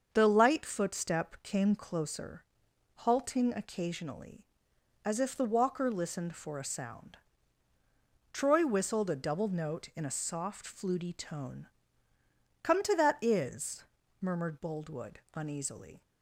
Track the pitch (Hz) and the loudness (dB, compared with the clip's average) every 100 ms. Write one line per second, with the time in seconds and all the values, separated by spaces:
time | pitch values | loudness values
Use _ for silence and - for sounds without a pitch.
0 | _ 220 220 208 240 320 - - 196 - | _ 4 6 8 8 6 -2 -2 -2 -2
1 | - 165 - - - 196 202 202 - 170 | -2 -2 -2 -10 -4 2 2 2 0 -4
2 | 151 - - - _ _ _ _ _ - | -4 -6 -10 -14 _ _ _ _ _ -2
3 | - 247 262 254 247 208 - - 170 170 | 2 2 2 0 0 0 -8 -4 -4 -4
4 | 160 113 - - _ _ _ _ _ _ | -8 -10 -14 -18 _ _ _ _ _ _
5 | 202 214 262 - 240 226 254 - 254 196 | -4 0 -2 0 2 4 2 2 -2 0
6 | 170 - 170 - - 143 135 - 120 110 | -4 -4 -6 -8 -8 -8 -6 -6 -8 -12
7 | - - _ _ _ _ _ _ _ _ | -18 -20 _ _ _ _ _ _ _ _
8 | _ _ _ - 277 311 311 202 190 220 | _ _ _ 0 4 6 6 2 2 0
9 | 190 139 151 156 214 175 156 170 - - | 0 0 -2 0 0 0 -2 -4 -8 -6
10 | 147 - - 170 185 - - - 190 180 | -6 -4 -4 -4 -6 -8 -16 -6 -2 -2
11 | 175 - - 151 131 135 151 _ _ _ | -2 -8 -8 -8 -8 -10 -16 _ _ _
12 | _ _ _ _ _ _ - 349 403 359 | _ _ _ _ _ _ 2 4 4 4
13 | 302 302 226 202 139 90 - - - _ | 4 4 2 2 0 -6 -10 -12 -18 _
14 | _ _ 185 175 170 151 170 156 151 139 | _ _ -4 -2 -4 -6 -6 -6 -8 -10
15 | 107 - _ 160 156 147 135 - - - | -10 -14 _ -8 -6 -6 -6 -8 -16 -20
16 | _ _ | _ _